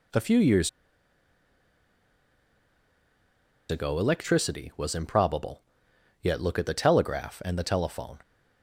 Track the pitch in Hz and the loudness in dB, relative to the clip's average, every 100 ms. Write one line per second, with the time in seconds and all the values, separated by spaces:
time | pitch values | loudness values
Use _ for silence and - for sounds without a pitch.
0 | _ 113 - 240 170 98 82 _ _ _ | _ -2 2 4 6 4 2 _ _ _
1 | _ _ _ _ _ _ _ _ _ _ | _ _ _ _ _ _ _ _ _ _
2 | _ _ _ _ _ _ _ _ _ _ | _ _ _ _ _ _ _ _ _ _
3 | _ _ _ _ _ _ - 82 73 76 | _ _ _ _ _ _ -8 -4 -2 0
4 | 113 170 - 165 - 76 78 - 76 85 | 0 -2 2 0 0 -8 -12 -8 -6 -6
5 | 80 110 90 73 - - _ _ _ _ | 0 2 2 -2 -8 -14 _ _ _ _
6 | _ _ 92 80 87 - - - 143 156 | _ _ -2 0 -2 -2 -4 0 4 4
7 | 78 71 - - 92 87 85 95 82 - | 2 -6 -10 -10 -6 -4 -2 -2 -2 -6
8 | - - _ _ _ _ | -12 -16 _ _ _ _